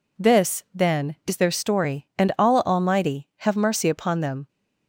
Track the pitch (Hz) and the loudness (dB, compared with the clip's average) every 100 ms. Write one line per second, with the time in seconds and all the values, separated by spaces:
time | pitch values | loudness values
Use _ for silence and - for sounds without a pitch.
0 | _ - 202 233 175 - _ 185 175 156 | _ 0 4 4 2 -6 _ -2 0 0
1 | 143 156 - 185 180 - - 202 160 139 | -4 -6 -8 -2 -2 0 -2 0 -2 -4
2 | _ - 190 - 214 254 - 180 180 196 | _ -2 0 2 2 2 2 0 0 0
3 | 165 139 - _ 214 202 214 220 165 151 | -2 -4 -10 _ -2 0 0 0 -2 -2
4 | 185 170 147 135 139 _ _ _ | -4 -4 -4 -6 -12 _ _ _